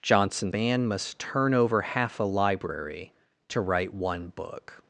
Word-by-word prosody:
Johnson 100 -1 +3
man 120 +4 +1
must 100 -4 -3
turn 135 -1 +1
over 115 -3 +4
half 120 +7 -2
a - - +2
library 100 -1 -2 0.3
to - - -1
write 90 +1 0
one 90 -2 -4
book. 90 - -13
100 Hz, 145 wpm, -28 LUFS, 95-120 Hz, 0.3 s, over